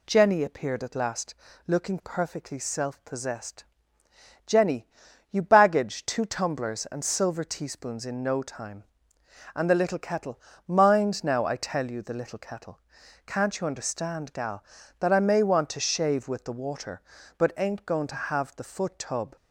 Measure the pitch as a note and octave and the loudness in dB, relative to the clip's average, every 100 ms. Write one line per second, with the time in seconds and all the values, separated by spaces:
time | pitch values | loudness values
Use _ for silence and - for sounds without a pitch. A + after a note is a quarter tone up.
0 | - G#3+ G#3 F3+ C#3+ - C#3+ B2+ B2+ C3 | 4 6 6 4 -2 -4 -4 -4 -4 -2
1 | A#2+ A2+ - - - - - F3 - F#3 | -2 -4 -12 -16 -20 -16 -2 0 0 -6
2 | - - E3+ E3 - C3+ - - C#3+ - | -4 -4 -4 -6 -10 -8 -6 -2 -4 -4
3 | - B2+ C3 A#2 - - _ _ _ _ | -12 -8 -6 -6 -10 -16 _ _ _ _
4 | _ _ - _ - A3 G3+ B2+ _ _ | _ _ -20 _ 2 4 4 0 _ _
5 | - _ _ G3 F3 G#3+ G#3 D#3+ A#2 - | -20 _ _ -4 8 8 10 4 0 -6
6 | - - A3 - F3+ C#3 A#2 A2 - D3 | -6 -4 -4 -2 -2 -2 -4 -6 -8 -6
7 | - - F#3+ E3 D#3 - C#3+ - B2+ A#2 | -4 0 0 0 -8 -8 -8 -8 -8 -8
8 | B2 B2 C3 C3+ C3 - G#2+ G2+ - _ | -8 -4 -2 -2 -4 -12 -12 -14 -20 _
9 | _ _ _ - - - E3+ F3 F3+ F3 | _ _ _ -20 -14 -4 2 4 2 -4
10 | - E3+ C#3 A#2 - - - F3+ G3 G#3 | -6 -8 -8 -14 -20 -20 0 6 6 6
11 | G#3 F#3+ D#3 B2+ G2 B2 - D3 B2+ A#2+ | 2 -2 0 2 2 -2 -2 -4 -4 -6
12 | A2 A#2+ A#2+ A2+ - A2+ - - _ _ | -8 -8 -8 -14 -14 -14 -14 -20 _ _
13 | - - - G3 G3+ - E3 A#2+ - - | -20 -20 -6 -2 -2 -2 -6 -4 -8 -6
14 | E3+ E3 C#3+ - A#2 G2+ _ - - _ | -6 -6 -8 -6 -6 -6 _ -20 -20 _
15 | F3+ G3 G3 G#3+ G3+ F3 D3 C#3+ - - | 4 4 6 4 4 2 2 -4 -4 0
16 | D#3 C#3 A#2+ B2 - A#2+ C3+ C#3+ - E2+ | 0 0 -2 -6 -6 -8 -8 -8 -10 -12
17 | _ - - _ E3+ - G3 G3+ - D#3+ | _ -20 -20 _ 0 2 -4 -4 -4 -2
18 | D3 C#3 - D3 C3+ - - - F#3+ _ | -2 -6 -4 -2 -4 -8 -12 -6 -6 _
19 | - B2+ A2+ - _ | -6 -4 -4 -10 _